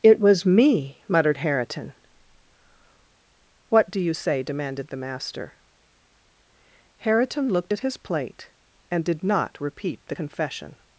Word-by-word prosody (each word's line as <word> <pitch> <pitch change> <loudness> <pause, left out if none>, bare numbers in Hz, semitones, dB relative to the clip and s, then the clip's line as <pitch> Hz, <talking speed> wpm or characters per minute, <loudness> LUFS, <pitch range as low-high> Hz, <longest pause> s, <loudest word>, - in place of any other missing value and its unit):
"It 220 0 +10
was 200 -3 +6
me," 185 - +4
muttered 160 -5 +3
Hareton. 140 -4 -3 1.8
"What 220 -5 +5
do 195 - -3
you 170 -3 0
say?" 140 -4 -2
demanded 140 0 -6
the 135 - -9
master. 130 0 -8 1.5
Hareton 250 +5 +1
looked 180 0 0
at 205 - -1
his 265 0 -3
plate, - - -6 0.4
and 170 -2 -1
did 170 -1 -2
not 195 -5 -1
repeat 145 0 -6
the - - -6
confession. - - -6
175 Hz, 125 wpm, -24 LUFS, 145-210 Hz, 1.8 s, It